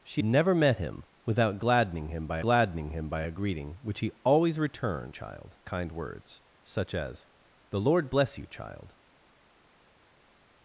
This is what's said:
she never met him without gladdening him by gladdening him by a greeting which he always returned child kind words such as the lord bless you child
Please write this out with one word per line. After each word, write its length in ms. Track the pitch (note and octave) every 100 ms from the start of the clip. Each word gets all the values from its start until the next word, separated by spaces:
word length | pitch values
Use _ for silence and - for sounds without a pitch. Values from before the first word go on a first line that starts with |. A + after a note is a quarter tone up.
she 200 | - -
never 320 | A2 C3 F3
met 220 | F3 D3 A2+
him 280 | D2+ - - _
without 340 | - A2 A2 G2
gladdening 500 | A#2 A#2+ G#2+ E2 D#2
him 180 | E2 D#2
by 140 | D#2+
gladdening 500 | A2 A#2+ A2+ E2 D2+
him 180 | D#2+ D#2
by 140 | D#2+
a 100 | D#2+
greeting 460 | E2+ G2+ D#2+ D2 E2+
which 180 | A2 G2+
he 120 | A2 -
always 340 | B2+ D3+ E3+ D#3
returned 580 | D3+ - A#2 D2+ B1
child 480 | - G#1+ G1+ - -
kind 260 | - F#2 F2
words 480 | D#2+ C2+ G1+ - - _ _
such 320 | - - F2+
as 320 | F#2 C2+ B1+ - _ _ _ _
the 120 | G2+
lord 280 | A2+ F3 C#3
bless 300 | C3 C3+ -
you 80 | G#2
child 480 | - G#1 - - _ _ _ _ _ _ _ _ _ _ _ _ _ _ _ _ _